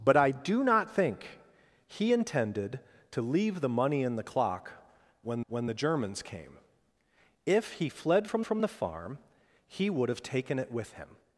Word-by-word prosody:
"But 135 Hz, +4 st, +8 dB
I 140 Hz, -2 st, +8 dB
do 180 Hz, -, 0 dB
not 220 Hz, -5 st, +5 dB
think 210 Hz, -3 st, -1 dB, 0.5 s
he 220 Hz, +4 st, +1 dB
intended 115 Hz, -, 0 dB, 0.3 s
to 125 Hz, -, -2 dB
leave 180 Hz, -, +1 dB
the 135 Hz, -, +1 dB
money 135 Hz, +3 st, +2 dB
in 125 Hz, -2 st, -1 dB
the 110 Hz, -, -4 dB
clock -, -, -1 dB, 0.5 s
when 120 Hz, +1 st, -4 dB
when 120 Hz, +1 st, -3 dB
the 115 Hz, -, -2 dB
Germans 120 Hz, -6 st, -1 dB
came. -, -, -14 dB, 0.9 s
If 210 Hz, +4 st, +3 dB
he 165 Hz, -8 st, -2 dB
fled 185 Hz, +10 st, +2 dB
from 225 Hz, +1 st, -1 dB
from 220 Hz, -1 st, -1 dB
the 215 Hz, -, +2 dB
farm -, -, -7 dB, 0.5 s
he 200 Hz, +1 st, -1 dB
would 125 Hz, -9 st, 0 dB
have 120 Hz, -, -3 dB
taken 130 Hz, +1 st, -2 dB
it 130 Hz, -, -4 dB
with 115 Hz, -4 st, -6 dB
him. -, -, -17 dB
140 Hz, 175 wpm, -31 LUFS, -, 0.9 s, But